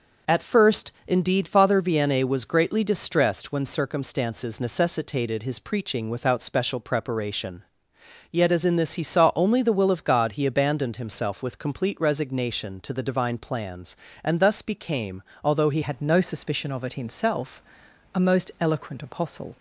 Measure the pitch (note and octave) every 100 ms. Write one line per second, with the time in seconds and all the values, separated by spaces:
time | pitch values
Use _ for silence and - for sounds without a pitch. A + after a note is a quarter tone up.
0 | _ _ - E3 - A#3+ G#3+ G#3+ - _
1 | - F3+ F3+ F#3+ F3+ G3+ G3 G3 F3+ D#3
2 | C#3+ C3+ C3 C3 - D#3+ E3 A3 G3+ G3
3 | - D#3+ A#2+ F#2+ - C#3+ C#3 - C3+ C#3+
4 | C3 - A#2+ A2 A#2+ G#2+ B2 - E3+ -
5 | - C#3 A#2 A2 A2+ A#2+ - G#3 - A#2+
6 | A2 A#2+ C3+ B2 - C3+ A#2+ B2 - A#2+
7 | - A2+ G#2 - G2+ F2+ _ _ _ _
8 | - - _ E3 E3+ E3+ F3 E3+ D#3+ -
9 | D3+ F3+ E3 - F#3+ B3 A#3 G3 F#3+ F3+
10 | - B2+ A2+ D3 C#3 B2+ C#3 D3+ B2+ A2+
11 | A2+ - G#2+ G2 B2+ - D3 - G3 -
12 | D#3 D3 C#3 B2+ B2 - G2+ F#2+ - B2
13 | A#2+ B2+ A#2+ A#2+ - B2 G2+ F2+ F2+ -
14 | - - - E3 F#3+ A3 - G#3 - C#3
15 | G#2 F#2 - - D3 D3 D#3 D3 C#3 C3+
16 | D3 F3 F#3 D3+ - D3 C#3+ C3 B2 -
17 | A#2 - A3+ F3 B2+ - _ - - _
18 | _ F#3 F3+ F#3 - - E3 D#3 - C#3
19 | - - D#3+ - - -